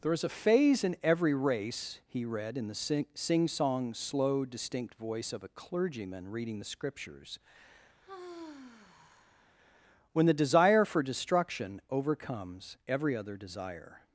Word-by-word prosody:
'There 155 Hz, +2 st, +1 dB
is 165 Hz, -, -2 dB
a 170 Hz, -, 0 dB
phase 245 Hz, +3 st, +5 dB
in 180 Hz, -3 st, 0 dB
every 165 Hz, -1 st, +4 dB
race,'" 130 Hz, -5 st, -2 dB
he 125 Hz, -2 st, -5 dB
read 110 Hz, +1 st, -6 dB
in 115 Hz, -5 st, -4 dB
the 145 Hz, +8 st, -2 dB
sing 165 Hz, +3 st, +1 dB
song, 130 Hz, -5 st, -1 dB
slow, 135 Hz, +3 st, 0 dB
distinct 125 Hz, -1 st, -7 dB
voice 110 Hz, 0 st, -6 dB
of 100 Hz, -, -9 dB
a 95 Hz, -, -13 dB
clergyman 110 Hz, -, -6 dB
reading 115 Hz, -1 st, -6 dB
the 100 Hz, -, -10 dB
Scriptures, 145 Hz, +5 st, -9 dB, 2.7 s
"'When 160 Hz, 0 st, +4 dB
the 165 Hz, -, +7 dB
desire 170 Hz, +8 st, +7 dB
for 165 Hz, -4 st, +1 dB
destruction 130 Hz, -, -1 dB
overcomes 125 Hz, -10 st, -5 dB
every 135 Hz, +1 st, 0 dB
other 105 Hz, -2 st, -8 dB
desire. 95 Hz, -3 st, -12 dB
135 Hz, 130 wpm, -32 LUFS, 110-160 Hz, 2.7 s, the